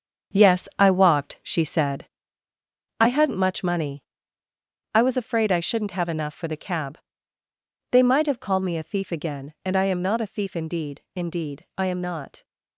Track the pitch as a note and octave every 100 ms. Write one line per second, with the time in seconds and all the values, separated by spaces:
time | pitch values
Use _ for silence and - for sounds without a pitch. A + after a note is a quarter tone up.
0 | _ _ _ F#3+ G3+ F3+ - - G3 F#3
1 | F#3 D3 - - - - D#3 - C#3+ C#3
2 | - _ _ _ _ _ _ _ _ _
3 | A3+ C4 D4+ F#3 F#3+ - F3+ F3 D3 C#3
4 | _ _ _ _ _ _ _ _ _ G#3+
5 | B3 B3 - A3+ G#3+ F3 - A3+ G#3 F#3
6 | E3+ D#3 D3+ - E3 D#3 - E3+ C#3 D3
7 | _ _ _ _ _ _ _ _ _ B3
8 | B3 C4 D4+ B3+ - F#3+ F#3 E3 D#3+ G3
9 | F#3+ D#3 D#3+ C#3+ C#3 _ F#3+ F#3+ G3 F3+
10 | F3+ A3 G#3+ - G3 F3 D#3+ E3+ D3 C#3+
11 | _ - F3 F3 D#3 C#3+ _ - F#3 F3+
12 | F3+ E3 - - _ _ _